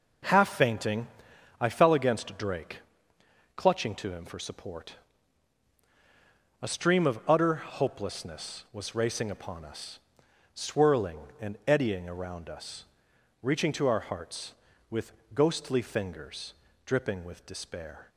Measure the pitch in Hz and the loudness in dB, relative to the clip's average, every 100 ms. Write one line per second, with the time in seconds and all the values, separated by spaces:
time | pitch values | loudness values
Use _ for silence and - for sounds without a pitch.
0 | _ _ - 185 196 - 127 110 113 107 | _ _ 6 6 6 4 2 2 -2 -4
1 | 117 - - - - _ 120 - 165 156 | -6 -16 -20 -20 -20 _ -2 6 6 8
2 | 127 110 - 98 101 101 - - _ _ | 4 2 -4 -6 -4 -4 -8 -16 _ _
3 | _ _ _ _ _ - 190 175 117 101 | _ _ _ _ _ 0 2 2 -4 -6
4 | 101 87 85 95 - - 104 85 - - | -8 -8 -10 -12 -12 -12 -12 -12 -14 -20
5 | _ _ _ _ _ _ _ _ _ _ | _ _ _ _ _ _ _ _ _ _
6 | _ _ _ _ _ _ 123 - 170 180 | _ _ _ _ _ _ -10 0 2 4
7 | 156 110 - 160 170 156 - - 131 - | 4 0 4 4 4 2 -6 -2 -2 0
8 | 98 - 87 78 - - - 107 - 113 | -8 -6 -12 -12 -12 -14 -14 -12 -6 -2
9 | 117 - 110 95 - 85 76 - - - | -2 -2 -6 -6 -10 -12 -12 -14 -16 -18
10 | _ _ _ _ _ - - 143 151 135 | _ _ _ _ _ -12 -4 6 6 6
11 | 95 78 73 - 107 104 - 147 120 95 | 0 -6 -16 -10 -8 -4 2 4 4 0
12 | 87 90 90 87 82 76 - - - _ | -6 -8 -8 -8 -12 -12 -14 -16 -20 _
13 | _ _ _ _ 120 156 165 - 139 107 | _ _ _ _ -2 0 0 2 2 2
14 | - 90 85 - - _ _ _ _ 113 | -2 -8 -8 -12 -14 _ _ _ _ -4
15 | - - _ 113 156 - - 131 113 113 | -4 -16 _ 2 4 2 0 -2 0 -2
16 | 95 82 67 - - - _ _ - 131 | -2 -8 -14 -14 -16 -18 _ _ -2 -2
17 | 120 95 87 82 - 90 - 87 80 73 | 0 -6 -8 -14 -12 -12 -10 -10 -12 -14
18 | - | -20